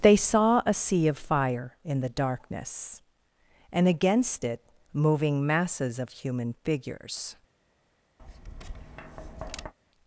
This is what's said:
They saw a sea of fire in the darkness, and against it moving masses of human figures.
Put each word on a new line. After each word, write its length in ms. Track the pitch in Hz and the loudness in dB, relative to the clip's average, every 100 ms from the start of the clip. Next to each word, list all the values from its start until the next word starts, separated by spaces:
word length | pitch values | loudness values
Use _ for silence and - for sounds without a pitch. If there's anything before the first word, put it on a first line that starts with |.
They 140 | 208 | 8
saw 480 | 208 - 220 220 240 | 8 6 4 4 4
a 80 | - | 2
sea 340 | 202 - 185 156 | -2 0 2 2
of 100 | 139 | 0
fire 600 | - 147 131 123 123 _ | -2 0 0 -2 -8 _
in 160 | 165 139 | -4 -2
the 80 | 127 | -2
darkness, 920 | 120 135 127 - - - - - - _ _ _ _ _ _ _ | -2 -2 -4 -8 -12 -10 -14 -16 -18 _ _ _ _ _ _ _
and 160 | - 180 | 2 4
against 600 | 165 185 220 254 - | 4 4 4 0 -4
it 180 | 120 117 _ _ _ | -6 -6 _ _ _
moving 540 | 147 156 151 151 143 143 | 0 2 2 0 0 0
masses 520 | 160 180 - 131 117 | 0 -2 -4 -4 -4
of 100 | 123 | -10
human 460 | - 135 123 117 117 | -8 -6 -4 -6 -6
figures. 720 | - 151 127 - - - - - _ _ _ _ _ _ _ _ - - - - - - - - - - - - - - - _ _ _ | -4 -4 -4 -14 -14 -12 -12 -16 _ _ _ _ _ _ _ _ -20 -18 -18 -16 -14 -16 -16 -18 -18 -16 -16 -14 -12 -12 -14 _ _ _